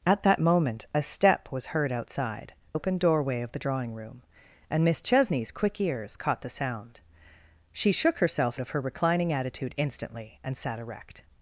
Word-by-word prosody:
At 195 Hz, +3 st, +4 dB
that 195 Hz, -1 st, +5 dB
moment 160 Hz, -10 st, +2 dB
a 150 Hz, -, +2 dB
step 190 Hz, +6 st, +4 dB
was 130 Hz, -2 st, -3 dB
heard 150 Hz, -4 st, -1 dB
outside, 120 Hz, -1 st, -4 dB, 0.2 s
open 185 Hz, +4 st, -2 dB
doorway 150 Hz, -8 st, +2 dB
of 120 Hz, 0 st, -8 dB
the -, -, -7 dB
drawing 130 Hz, -5 st, -3 dB
room, 110 Hz, +3 st, -13 dB, 0.5 s
and 155 Hz, +2 st, +2 dB
Miss 165 Hz, -1 st, +3 dB
Chesney's 215 Hz, -, +3 dB
quick 210 Hz, 0 st, -2 dB
ears 130 Hz, -, -2 dB
caught -, -, -2 dB
the 125 Hz, -, -8 dB
sound. 120 Hz, -4 st, -4 dB, 0.7 s
She 205 Hz, -, +2 dB
shook 325 Hz, -, +3 dB
herself 145 Hz, -8 st, +1 dB
of 125 Hz, -, -6 dB
her 150 Hz, -, -2 dB
reclining 170 Hz, +6 st, 0 dB
attitude 130 Hz, -2 st, -3 dB
instantly 115 Hz, -6 st, -4 dB
and 130 Hz, -1 st, -6 dB
sat 115 Hz, -2 st, -2 dB
erect. 115 Hz, -2 st, -12 dB
140 Hz, 175 wpm, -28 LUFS, 120-170 Hz, 0.7 s, that